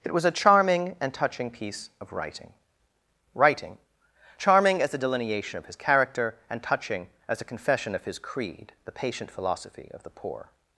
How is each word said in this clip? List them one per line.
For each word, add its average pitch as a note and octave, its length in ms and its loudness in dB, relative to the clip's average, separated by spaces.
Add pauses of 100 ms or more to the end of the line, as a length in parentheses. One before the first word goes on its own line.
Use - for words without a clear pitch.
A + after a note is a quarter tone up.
It - 100 -6
was E3+ 120 0
a F3 60 4
charming F#3+ 680 4
and C3+ 140 -2
touching B2+ 380 -4
piece - 480 -10
of G2 120 -16
writing D#2 420 -10 (800)
writing; B2+ 440 2 (600)
charming F#3+ 420 6
as D3 140 0
a - 20 -4
delineation A#2 640 -2
of - 80 -12
his - 80 -16
character, B2 640 0 (100)
and A#2 140 -8
touching G2+ 460 -4 (180)
as A2+ 140 -4
a - 100 -12
confession A#2 440 -2
of - 100 -6
his F#2+ 120 -6
creed, - 560 -8 (120)
the - 60 -12
patient - 380 -8
philosophy - 640 -6
of - 100 -16
the - 60 -16
poor. - 420 -12 (260)